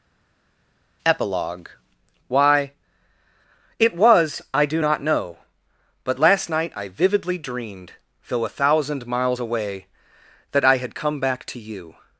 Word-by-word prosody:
EPILOGUE 90 0 -1 0.6
Why 140 +1 +4 1.1
it 225 -6 +3
was 175 -8 +5
I 145 +2 +3
do 160 +2 -2
not 150 -2 0
know, 90 - -1 0.7
But 130 0 -2
last 190 +4 +4
night 160 +1 -1
I 100 0 -6
vividly 180 - 0
dreamed 115 - -9 0.4
Though 120 -2 -1
a - - -5
thousand 145 -2 0
miles 125 +1 -1
away, 110 -5 -5 0.6
That 140 -1 +2
I 130 0 +6
had 125 -1 -8
come 150 -1 -3
back 130 -1 -2
to 125 - -8
you. 100 -7 -12
135 Hz, 130 wpm, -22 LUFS, 120-155 Hz, 1.1 s, I